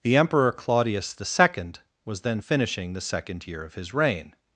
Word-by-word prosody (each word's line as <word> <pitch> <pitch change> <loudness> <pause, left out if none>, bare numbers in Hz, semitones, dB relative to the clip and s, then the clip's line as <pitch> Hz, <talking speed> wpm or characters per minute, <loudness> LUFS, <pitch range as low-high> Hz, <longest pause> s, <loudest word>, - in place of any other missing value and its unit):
The 120 +3 +5
emperor 150 -5 +5
Claudius 115 -6 -1
the 100 - -12
Second 100 - +2 0.2
was 105 -4 -8
then 115 -1 -2
finishing 105 - -2
the 95 - -8
second 95 0 -6
year 80 -3 -9
of 80 0 -16
his 90 +4 -11
reign. 110 - 0
105 Hz, 185 wpm, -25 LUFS, 90-130 Hz, 0.2 s, The